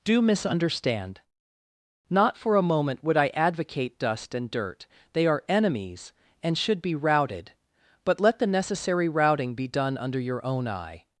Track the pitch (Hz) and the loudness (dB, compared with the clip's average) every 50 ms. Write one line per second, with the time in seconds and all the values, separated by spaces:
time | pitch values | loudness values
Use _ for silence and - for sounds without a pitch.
0 | _ 208 220 240 233 220 208 185 - 196 - 170 170 160 - - - 131 117 104 | _ 2 2 4 4 2 2 0 0 -2 0 0 0 0 -2 -2 -2 -2 -2 -2
1 | 95 95 95 - _ _ _ _ _ _ _ _ _ _ _ _ _ _ _ _ | -6 -8 -12 -16 _ _ _ _ _ _ _ _ _ _ _ _ _ _ _ _
2 | _ _ 175 190 208 233 - - - 226 208 202 180 175 165 151 147 151 127 - | _ _ 2 4 4 2 0 -2 0 2 4 4 4 4 2 2 2 0 -4 -2
3 | - 160 156 151 143 139 - 151 160 175 170 160 156 - - 147 127 123 _ _ | 0 2 4 4 2 2 2 2 0 0 0 -2 -8 -6 -4 -4 -4 -4 _ _
4 | - 117 110 110 - - - 123 123 113 - 120 104 92 73 _ - _ _ - | -2 -2 -2 -4 -6 -8 -6 -6 -6 -4 -4 -4 -4 -4 -8 _ -20 _ _ -20
5 | _ _ - 160 165 165 151 139 _ - 185 214 220 196 139 107 95 90 87 92 | _ _ -2 0 2 2 2 0 _ 0 0 2 2 2 0 -2 -6 -8 -12 -14
6 | - - _ _ _ _ _ _ - 170 165 160 - - 214 175 - 180 160 147 | -16 -20 _ _ _ _ _ _ -4 -2 -2 0 0 -2 -2 -2 -2 -4 -4 0
7 | 143 156 151 147 143 127 101 87 - - _ _ _ _ _ _ _ _ _ _ | 2 2 4 4 2 0 -4 -10 -12 -16 _ _ _ _ _ _ _ _ _ _
8 | _ 190 180 - 196 220 240 - 247 202 190 190 190 - 208 - - 196 180 175 | _ 0 2 4 4 2 4 2 0 0 2 0 0 -2 -6 -4 -2 -2 0 0
9 | 175 165 151 160 151 151 151 143 131 123 120 117 131 127 - 139 135 135 135 127 | 0 0 2 2 4 4 4 2 0 -4 -4 -6 -6 -4 -2 -2 -2 -2 -2 -4
10 | 123 131 127 135 123 123 127 120 - 127 131 127 123 117 101 92 85 82 82 82 | -4 -4 -4 -4 -4 -4 -4 -4 -2 -2 -2 -2 -2 -4 -4 -6 -8 -10 -14 -16
11 | _ _ _ _ | _ _ _ _